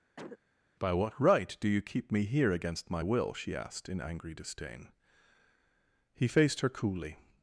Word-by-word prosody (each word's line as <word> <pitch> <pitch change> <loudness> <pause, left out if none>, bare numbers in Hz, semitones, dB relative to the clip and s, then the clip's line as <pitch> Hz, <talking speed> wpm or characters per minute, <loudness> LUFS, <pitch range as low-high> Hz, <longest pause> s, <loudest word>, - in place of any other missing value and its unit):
"By 95 -2 0
what 105 +5 -1
right - - +5
do - - 0
you 100 0 +2
keep 110 +4 -5
me 105 -1 +3
here 135 0 +3
against 85 -1 -4
my 85 -2 -2
will?" 120 +8 0
she - - -6
asked - - -8
in 90 -1 -5
angry 80 -1 -9
disdain. - - -11 1.2
He 125 - +1
faced 150 +4 +5
her 130 - +3
coolly. 85 -10 -4
100 Hz, 160 wpm, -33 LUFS, 85-115 Hz, 1.2 s, right